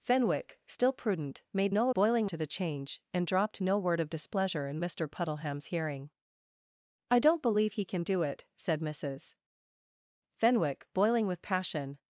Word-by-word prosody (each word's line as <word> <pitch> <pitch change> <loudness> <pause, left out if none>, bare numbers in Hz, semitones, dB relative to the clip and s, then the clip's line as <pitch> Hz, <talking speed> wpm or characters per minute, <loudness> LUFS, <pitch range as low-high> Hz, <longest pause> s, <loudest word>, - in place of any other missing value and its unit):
Fenwick, 250 0 +1
still 250 +1 +2
prudent, 185 - -3
made 195 0 +1
no 225 +5 +3
boiling 220 +2 +4
to 175 - -4
the 160 -1 -2
change, 150 -4 -3
and 180 -1 0
dropped 200 +4 +1
no 190 +1 +2
word 175 -4 +1
of 155 -2 -2
displeasure 165 -2 -1
in 145 +2 -5
Mister 170 -2 -2
Puddleham's 150 -2 -4
hearing. 150 -4 -4 1.0
"I 245 - +7
don't 310 +5 +5
believe 215 -4 +3
he 205 0 -2
can 180 -2 -3
do 185 -1 +1
it," 145 -3 -3
said 160 -3 -1
Missus 150 -3 -4 1.0
Fenwick, 225 - +2
boiling 220 +3 +4
with 180 -2 -3
passion. 155 -7 -1
180 Hz, 160 wpm, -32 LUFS, 155-210 Hz, 1.0 s, I